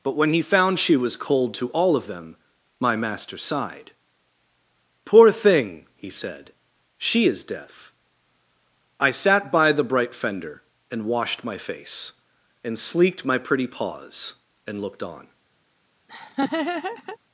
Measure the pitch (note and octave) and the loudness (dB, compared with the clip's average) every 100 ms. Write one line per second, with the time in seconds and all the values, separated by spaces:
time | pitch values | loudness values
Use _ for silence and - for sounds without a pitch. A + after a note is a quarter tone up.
0 | - C#3+ D#3 E3 D#3 G3 F#3 F3+ - C#3+ | -4 0 2 2 2 2 4 2 2 2
1 | A#2+ - - C#3+ B2 - B2 D#3+ F#3 C#3 | 2 -4 0 0 0 -4 -4 0 2 2
2 | G2+ F2+ E2 - _ _ _ _ B2 A2 | -2 -12 -14 -20 _ _ _ _ -2 -2
3 | A2+ G#2 - F#2 - D3 G#2 D2 - _ | -4 -6 -10 -4 -4 -2 -6 -12 -20 _
4 | _ _ _ _ _ _ _ _ _ _ | _ _ _ _ _ _ _ _ _ _
5 | - G#3+ A3+ A3 G#3 E3+ G#2+ E2 - _ | 6 8 8 8 4 4 0 -10 -20 _
6 | G2 - G2 C#2+ C#2+ _ _ _ _ _ | -10 -8 -8 -10 -20 _ _ _ _ _
7 | - A#3 G#3 F#2 - E2+ C#2+ - - _ | 0 4 4 0 -8 -10 -12 -20 -20 _
8 | _ _ _ _ _ _ _ _ _ _ | _ _ _ _ _ _ _ _ _ _
9 | C#3 B2 G3 G3 D3 D#3+ D#3 D3 A#2+ B2+ | 0 2 4 2 2 4 4 4 2 0
10 | A#2+ - A#2 G2 E2 D2 _ _ _ A#2 | -2 -4 -4 -4 -10 -14 _ _ _ -6
11 | G#2+ A#2+ A2 - A#2+ F#2+ - D#2 D2 - | -2 -2 -2 -6 -8 -10 -10 -10 -6 -6
12 | - _ _ _ _ _ A#2+ A2+ - E3+ | -6 _ _ _ _ _ -8 -4 -2 2
13 | F3+ F3+ C3+ B2+ - C3+ B2 - G#2 D2 | 2 2 -4 -4 0 -2 -2 -6 -8 -8
14 | B1+ - - - _ _ - G#2 G2+ - | -10 -8 -8 -10 _ _ -12 -8 -8 -8
15 | F#2+ D2+ - _ _ _ _ _ _ _ | -12 -12 -20 _ _ _ _ _ _ _
16 | _ - - - F4+ D#4+ D4+ E4+ F4+ A#4 | _ -20 -10 -4 -2 -2 -2 -4 -6 -10
17 | - A4 _ | -14 -18 _